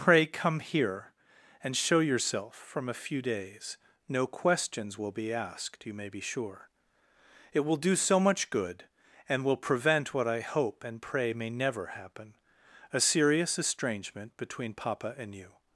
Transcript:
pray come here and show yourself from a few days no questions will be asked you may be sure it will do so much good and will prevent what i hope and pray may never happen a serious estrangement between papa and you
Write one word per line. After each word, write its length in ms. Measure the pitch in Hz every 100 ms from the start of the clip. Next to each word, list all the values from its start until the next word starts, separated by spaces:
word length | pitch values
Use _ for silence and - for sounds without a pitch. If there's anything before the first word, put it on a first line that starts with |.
pray 240 | - 165
come 360 | 160 - 175 156
here 520 | - 160 113 95 - _ _ - - -
and 140 | 131 131
show 220 | - 170
yourself 560 | 160 123 - 107 104
from 340 | - - 156 127
a 40 | 117 -
few 140 | 139
days 560 | 123 107 95 104 - - _ _ -
no 160 | 131
questions 720 | 127 - 180 175 - - 104 98
will 140 | 104
be 200 | 101 110
asked 540 | 117 98 - - -
you 80 | 110
may 160 | 104 101
be 100 | 101
sure 520 | - - 107 95 - _ _ _ _ _ _ - -
it 60 | 156
will 160 | 147
do 200 | 156 170
so 240 | 185 - 190
much 300 | 190 190 -
good 360 | 117 90 92 - _ _ - -
and 160 | 135
will 120 | 135 127
prevent 540 | - 127 147 156 131
what 160 | 139 117
i 120 | 117
hope 440 | 107 156 120 -
and 200 | 123 113
pray 300 | - 139 120
may 180 | 117 113
never 340 | 117 135 113
happen 500 | 85 - 92 - 110 _ _ _ - - -
a 80 | 135
serious 600 | - 165 147 156 170 -
estrangement 760 | 160 - 131 104 95 101 107 -
between 360 | 123 - 117
papa 400 | 104 120 104 110 131
and 160 | 107
you 160 | 98 92 _ _